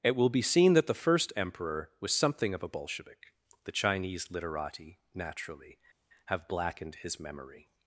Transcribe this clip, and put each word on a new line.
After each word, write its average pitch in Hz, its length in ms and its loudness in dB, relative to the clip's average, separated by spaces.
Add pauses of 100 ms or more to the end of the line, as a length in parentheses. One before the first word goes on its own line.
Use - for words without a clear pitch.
It 123 120 4
will 123 140 6
be 123 120 2
seen 180 320 6
that 160 140 6
the - 80 0
First - 400 2
Emperor 85 640 -4
was - 120 -4
something 117 440 0
of 87 80 -8
a 90 40 -8
Bolshevik. - 680 -12 (320)
The 98 60 -8
Chinese 92 600 -2
literati, 80 680 -8 (160)
naturally, 82 640 -10 (480)
have 92 240 -4
blackened 85 480 -4
his - 240 -10
memory. 69 480 -14 (180)